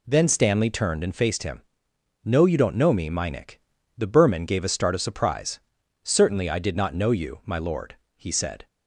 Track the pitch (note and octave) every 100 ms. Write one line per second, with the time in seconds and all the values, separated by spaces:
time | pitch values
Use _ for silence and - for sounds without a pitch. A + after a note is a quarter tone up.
0 | - D3 E3 - A2+ G2+ A2+ - G2 D#2+
1 | F2+ - A#2 - E2 C2 _ _ _ _
2 | _ _ A2 C3 F3+ D#3+ A#2 F#2 E3 G#2+
3 | D#2 E2+ E2+ C2+ - - _ _ _ -
4 | G#2+ D3 D#3+ E2 E2+ F#2+ F#2 - F2+ F#2
5 | - - G#2 - - - _ _ _ _
6 | - - G#3 G2 F2 E2+ F#2+ F2+ F#2+ E2+
7 | G#2+ A2 D2 C2 - E2+ E2 D2 - -
8 | _ _ F#2 - - G1+ - _